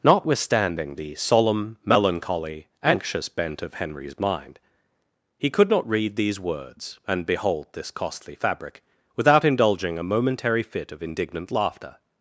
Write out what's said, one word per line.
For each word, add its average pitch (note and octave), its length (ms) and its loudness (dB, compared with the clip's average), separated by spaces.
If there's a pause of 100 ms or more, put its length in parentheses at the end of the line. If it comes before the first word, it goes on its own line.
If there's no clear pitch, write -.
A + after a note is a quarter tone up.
Notwithstanding G#2 920 2
the D2+ 200 -10
solemn, A2 720 2
melancholy, F2 800 0 (140)
anxious G#2 480 -2
bent D#2+ 320 -4
of - 140 -10
Henry's C#2+ 440 -8
mind, F2 400 -4 (800)
he C#3+ 120 -2
could G3 200 4
not G3+ 180 2
read A2 280 0
these G#2 240 0
words, D2+ 680 -8
and F2+ 200 -2
behold E2+ 460 -2
this - 180 -10
costly - 440 -8
fabric, - 480 -4 (320)
without D3 300 6
indulging G2+ 540 2
a E2+ 40 -6
momentary A#2 600 0
fit - 280 -8
of D#2+ 120 -10
indignant E2 480 -6
laughter. G2+ 460 -4 (240)